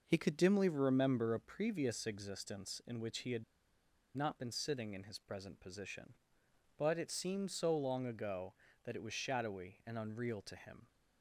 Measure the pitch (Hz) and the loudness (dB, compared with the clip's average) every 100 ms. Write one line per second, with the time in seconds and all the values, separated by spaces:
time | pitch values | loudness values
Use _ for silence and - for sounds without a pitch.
0 | _ 165 - 147 180 202 190 147 135 131 | _ 4 4 6 6 8 6 6 6 6
1 | 135 127 113 113 - - 220 190 127 - | 6 4 2 0 -4 -2 -2 2 0 0
2 | 113 101 101 95 - 101 95 - - 120 | -4 -4 -8 -8 -6 -8 -6 -10 -6 -4
3 | 113 - 127 120 110 _ _ _ _ _ | -4 -4 -4 -4 -4 _ _ _ _ _
4 | _ 131 147 - 120 - - 135 110 95 | _ -2 -2 -2 -6 -4 -2 -2 -4 -8
5 | 104 104 _ 101 95 - 98 95 95 - | -10 -16 _ -8 -8 -12 -12 -10 -10 -10
6 | - - _ _ _ _ _ _ 147 170 | -14 -20 _ _ _ _ _ _ 0 2
7 | 151 - 180 196 196 - 165 160 135 127 | -2 -4 -2 -2 -4 0 2 2 2 0
8 | 127 110 107 92 92 _ - _ - 110 | -2 -4 -4 -4 -6 _ -20 _ -8 -6
9 | 107 - - 127 117 95 90 104 - 117 | -4 -4 0 0 0 -4 -8 -12 -8 -6
10 | 110 110 120 107 - 104 - 104 117 _ | -4 -4 -4 -4 -8 -14 -14 -18 -20 _
11 | _ _ | _ _